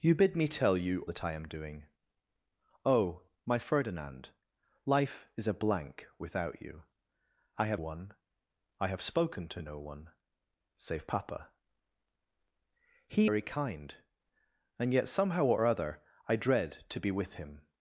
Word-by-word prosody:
You 165 Hz, +1 st, +7 dB
bid 190 Hz, +1 st, +5 dB
me 160 Hz, -2 st, +3 dB
tell 145 Hz, -10 st, +4 dB
you 90 Hz, 0 st, -1 dB
that 85 Hz, +1 st, -7 dB
I 85 Hz, -, -1 dB
am 80 Hz, 0 st, -8 dB
doing. 75 Hz, -1 st, -10 dB, 1.0 s
Oh! 100 Hz, -9 st, +3 dB, 0.2 s
my 120 Hz, 0 st, +3 dB
Ferdinand, 85 Hz, -, -2 dB, 0.5 s
life 140 Hz, 0 st, +1 dB
is 110 Hz, -1 st, 0 dB
a 105 Hz, -, +3 dB
blank 95 Hz, -7 st, -2 dB
without -, -, -5 dB
you. -, -, -14 dB, 0.7 s
I 110 Hz, 0 st, +2 dB
have 105 Hz, -6 st, -1 dB
one, 85 Hz, +3 st, -8 dB, 0.7 s
I 95 Hz, -, +2 dB
have 95 Hz, -1 st, -4 dB
spoken 165 Hz, -, +2 dB
to 90 Hz, -, -7 dB
no 75 Hz, -2 st, -10 dB
one, 75 Hz, +2 st, -13 dB, 0.7 s
save -, -, -4 dB
papa. -, -, -5 dB, 1.6 s
He 105 Hz, 0 st, +4 dB
very 105 Hz, 0 st, +3 dB
kind, 105 Hz, -, -5 dB, 0.8 s
and 125 Hz, +1 st, +1 dB
yet 130 Hz, -, +4 dB
somehow 185 Hz, -6 st, +4 dB
or 115 Hz, -2 st, +4 dB
other 110 Hz, -11 st, +1 dB, 0.3 s
I -, -, +4 dB
dread -, -, +1 dB
to -, -, 0 dB
be 100 Hz, -, 0 dB
with 95 Hz, -1 st, -3 dB
him. 75 Hz, -3 st, -14 dB
100 Hz, 145 wpm, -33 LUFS, 80-125 Hz, 1.6 s, You